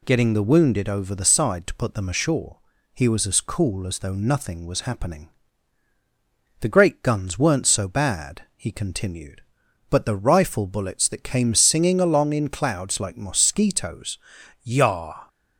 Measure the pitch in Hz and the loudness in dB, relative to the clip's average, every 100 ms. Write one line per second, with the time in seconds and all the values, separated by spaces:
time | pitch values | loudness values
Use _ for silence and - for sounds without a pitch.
0 | - 127 117 107 101 160 151 101 98 101 | 2 2 4 2 4 6 6 2 -2 -4
1 | 95 98 98 - 139 90 - - 117 - | -6 -2 2 2 0 -4 -8 -6 -6 -4
2 | 92 87 - 151 85 - _ _ _ - | -4 -4 -2 -2 -4 -18 _ _ _ 0
3 | 123 110 101 - - - 156 95 92 - | 2 2 0 -2 -2 -2 0 0 -6 -6
4 | 95 95 110 139 - 85 85 90 - 120 | -6 -2 0 0 -2 -10 -8 -8 -8 -6
5 | - 78 - _ _ _ _ _ _ _ | -6 -8 -16 _ _ _ _ _ _ _
6 | _ _ _ _ _ _ 120 185 196 - | _ _ _ _ _ _ 2 6 6 4
7 | - 107 92 92 160 139 - - 95 135 | -2 0 -2 0 2 2 2 0 0 -2
8 | 147 87 71 - - _ 117 - 98 82 | -2 -2 -10 -16 -20 _ -10 -6 -6 -4
9 | 104 82 73 - _ _ _ _ _ 139 | -6 -8 -14 -20 _ _ _ _ _ 0
10 | - 101 110 180 180 - 98 104 95 - | 0 0 4 4 4 -2 -4 -4 -6 -2
11 | - - - 127 120 107 - 160 175 185 | -4 -4 -4 0 2 4 4 4 2 2
12 | 175 147 147 151 147 - 143 90 98 - | 2 2 2 -2 -4 -4 -4 -4 -8 -6
13 | 95 - 101 - - - 208 - 85 80 | -8 -8 -4 0 2 2 0 0 -4 -10
14 | - - - - - _ 113 127 123 90 | -14 -14 -18 -20 -20 _ -4 2 4 2
15 | 80 - - _ _ | -8 -14 -20 _ _